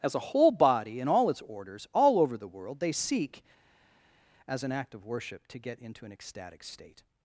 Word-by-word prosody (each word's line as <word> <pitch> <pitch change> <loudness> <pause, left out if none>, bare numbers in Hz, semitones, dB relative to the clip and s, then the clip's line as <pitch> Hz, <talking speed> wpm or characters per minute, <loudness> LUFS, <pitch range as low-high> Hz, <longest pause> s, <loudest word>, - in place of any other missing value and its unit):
As - - -3
a - - 0
whole 315 +4 +4
body, 120 - +2
in 130 - -5
all 245 +9 +4
its - - -4
orders, 100 -1 -15
all 280 -1 +5
over 135 -8 +2
the 100 -1 -14
world, 95 +9 -14
they 170 -2 -2
seek, 155 - -3 1.0
as 130 0 -6
an 135 -1 -5
act 135 -4 -7
of 105 -3 -18
worship, 120 +1 -10
to 130 - -15
get 120 0 -12
into 115 -1 -17
an 105 - -16
ecstatic 100 - -16
state. - - -17
125 Hz, 205 wpm, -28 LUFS, 110-140 Hz, 1.0 s, all